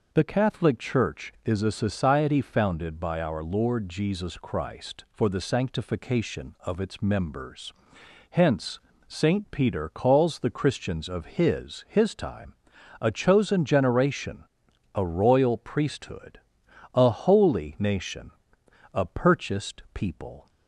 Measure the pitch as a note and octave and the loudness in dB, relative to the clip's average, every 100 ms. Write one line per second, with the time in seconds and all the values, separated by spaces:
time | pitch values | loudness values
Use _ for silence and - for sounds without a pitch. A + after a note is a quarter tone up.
0 | _ - D#3 G3 G#3+ - E3 A#2 - C3+ | _ 0 2 2 0 2 2 2 -2 0
1 | F#2 - - _ - G#2+ G#2+ - G#2+ - | 0 -2 -18 _ -2 0 0 0 -4 0
2 | C3+ C#3+ D3+ D3 - A#2+ G#2 E2 E2 D#2+ | 2 2 2 0 0 0 0 0 -6 -6
3 | E2+ E2 E2 D#2+ D#2+ G2+ A#2+ A#2+ F#2+ F2+ | -6 -4 -4 -6 -4 -2 -2 -2 -6 -4
4 | G2+ F#2 F2+ - - F#2 C2 - - - | -4 -4 -8 -10 -8 -6 -6 -10 -16 -18
5 | _ _ A2 F#2 - B2 C3 - - A2 | _ _ 0 0 -2 -2 -2 -6 -6 -8
6 | - B2 G#2 - C2+ - - F2+ F#2 - | -2 -4 -2 -10 -14 -10 -8 -6 -8 -4
7 | G2+ G2+ E2+ C#2 B1+ - - _ _ - | -2 0 -2 -8 -14 -16 -18 _ _ -20
8 | - - _ - F3 F#2+ - - _ _ | -20 -20 _ 2 4 2 -4 -12 _ _
9 | _ - D#3 G3+ G#3 - B2+ F2+ D#2+ - | _ 0 2 2 -2 0 0 0 -8 -2
10 | B2+ C#3 E3 - B2 - C#3+ - - E2 | 2 4 4 -2 -6 0 0 0 -6 -6
11 | D#2 F2+ - - E3 C#2 B1 - - G3 | -6 -8 -8 0 0 0 -8 -18 -2 0
12 | A3 - C#3 A#2 A2+ _ _ - - - | 0 -2 -10 -12 -18 _ _ -20 -20 -4
13 | A#2 - - G3+ G3+ G3 C#3 C#3+ C3 B2 | -4 0 4 4 4 0 2 2 4 2
14 | C#3 - - - - _ _ _ _ - | 0 -2 -10 -12 -20 _ _ _ _ -4
15 | F2+ E2+ A2 C3 B2+ A2+ - D3 D3+ - | -2 2 4 6 4 0 -4 -4 -4 -6
16 | - - - - _ _ _ - - - | -14 -16 -18 -20 _ _ _ -20 -2 4
17 | B2+ - - G#3 F#3+ G#2 D2+ - G2+ F#2+ | 4 4 4 6 6 2 -4 -4 -2 -2
18 | - - - _ _ _ _ _ - - | -4 -12 -14 _ _ _ _ _ -8 -6
19 | F2+ - F3 E3+ - G2+ - - - - | -4 2 2 2 0 -6 -6 -16 -18 -6
20 | G2 - - - _ _ | -6 -6 -14 -16 _ _